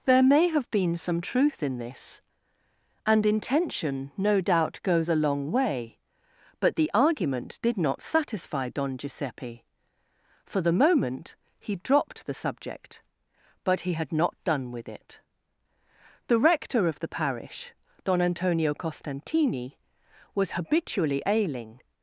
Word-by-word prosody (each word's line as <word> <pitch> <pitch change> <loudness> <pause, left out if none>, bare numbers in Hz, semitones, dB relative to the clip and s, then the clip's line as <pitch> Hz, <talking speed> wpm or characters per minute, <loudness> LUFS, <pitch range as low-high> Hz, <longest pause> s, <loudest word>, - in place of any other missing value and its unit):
There 255 0 +7
may 290 +6 +7
have 305 -7 -1
been 180 -5 +1
some 170 0 -2
truth 255 - +1
in 135 -4 -2
this; 120 +2 -7 0.8
and 220 0 +5
intention, 210 - 0
no 200 0 +3
doubt, 170 -3 +1
goes 170 -3 +2
a 165 -2 +2
long 145 0 0
way; 135 - -1 0.6
but - - +2
the 155 -1 +2
argument 200 - +1
did 235 -1 +1
not 150 -7 0
satisfy 195 - -1
Don 135 -1 -3
Giuseppe. 125 -3 -8 0.8
For 195 - -2
the 170 0 +3
moment 190 - +2 0.2
he 205 - -5
dropped 270 +11 +1
the - - -4
subject, - - -7 0.6
but 185 -2 +2
he 180 -1 -2
had 160 -1 -5
not 160 +2 +1
done 140 -8 0
with 120 -1 -9
it. - - -13 1.1
The 235 -2 +5
rector 260 - +3
of 160 -3 -2
the - - -4
parish, 485 0 -5 0.3
Don 185 -2 +2
Antonio 170 -3 +1
Costantini, 155 - -2 0.5
was 195 -2 0
habitually 170 - 0
ailing. 130 - -1
175 Hz, 135 wpm, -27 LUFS, 140-230 Hz, 1.1 s, There